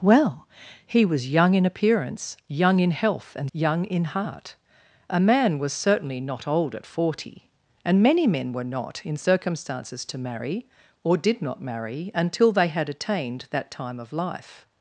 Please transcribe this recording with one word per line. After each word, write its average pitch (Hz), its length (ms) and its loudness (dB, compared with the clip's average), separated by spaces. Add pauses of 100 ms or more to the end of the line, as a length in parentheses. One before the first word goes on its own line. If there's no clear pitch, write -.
Well! 226 460 4 (380)
He 233 200 4
was 135 240 0
young 170 240 6
in 185 120 4
appearance, 208 720 -2 (120)
young 180 320 2
in 180 120 4
health 165 440 -2
and 135 160 -6
young 160 340 -2
in 175 180 -2
heart. 170 500 -8 (560)
A 175 100 0
man 214 380 4
was 139 160 -4
certainly 151 460 0
not 131 260 -8
old 151 300 0
at - 100 -12
forty; - 640 -6 (360)
and 190 180 4
many 320 240 4
men 131 260 0
were 123 120 -6
not 127 400 -8
in 151 140 -6
circumstances 151 880 -2
to - 120 -10
marry, 127 500 -6 (360)
or 170 140 2
did 220 240 0
not 131 180 -6
marry, 123 540 -8
until 175 380 2
they 185 160 2
had 156 200 -2
attained 139 640 -6
that 143 200 -4
time 123 280 -10
of 117 140 -12
life. - 540 -8 (140)